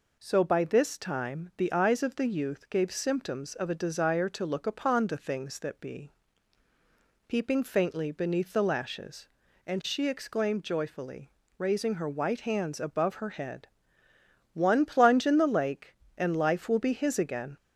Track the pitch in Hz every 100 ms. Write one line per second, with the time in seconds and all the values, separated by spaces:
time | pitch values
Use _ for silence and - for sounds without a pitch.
0 | _ _ - 196 180 170 165 220 294 -
1 | - 135 123 147 175 - 180 175 196 247
2 | 269 - 254 180 139 143 _ 196 185 -
3 | 269 269 - 131 139 - 180 165 175 165
4 | 160 165 190 - 175 147 220 - 269 240
5 | 214 151 - 131 135 - 151 - 139 127
6 | 143 _ _ _ _ _ _ _ _ _
7 | _ _ _ 233 233 269 262 202 180 160
8 | 151 147 170 175 185 220 202 135 127 -
9 | - - - _ _ _ - 185 - -
10 | 285 269 - 220 214 214 - 165 151 -
11 | 131 127 139 _ _ _ 185 202 226 185
12 | 156 143 151 240 233 214 170 147 156 -
13 | 170 - 214 - 135 123 - _ _ _
14 | _ _ _ _ _ 165 180 233 302 -
15 | 240 247 285 302 311 196 139 139 - _
16 | - - 175 165 156 175 - 226 254 247
17 | 294 240 156 120 131 143 _